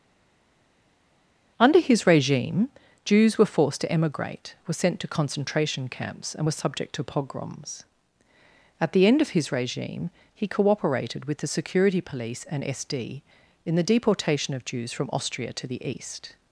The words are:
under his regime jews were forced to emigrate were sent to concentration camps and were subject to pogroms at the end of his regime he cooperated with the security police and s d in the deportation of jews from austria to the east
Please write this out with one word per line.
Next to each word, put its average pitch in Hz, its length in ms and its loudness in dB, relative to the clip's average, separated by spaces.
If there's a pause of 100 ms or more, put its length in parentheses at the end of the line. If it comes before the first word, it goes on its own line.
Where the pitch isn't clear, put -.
(1600)
under 302 220 8
his 240 260 4
regime 143 640 4 (360)
jews 214 320 6
were 214 80 8
forced 143 360 2
to - 100 -2
emigrate - 640 -2 (120)
were 165 60 -4
sent - 260 0
to - 80 -10
concentration 143 800 -2
camps - 460 -10
and 156 140 -2
were 151 80 0
subject - 420 -6
to 147 80 -6
pogroms 117 800 -8 (960)
at 160 140 -2
the 185 120 6
end 262 160 6
of 294 100 0
his 156 200 0
regime 131 580 -6 (240)
he - 140 -6
cooperated 151 800 0
with 147 140 -4
the 156 80 -6
security 185 540 0
police 120 480 -8
and 143 140 -4
s - 220 -6
d 131 380 -8 (420)
in 165 100 -2
the 175 80 2
deportation 180 720 0
of 127 100 -8
jews 120 280 -8
from 139 200 -4
austria - 400 -6
to - 140 -10
the 127 200 -8
east - 500 -12 (140)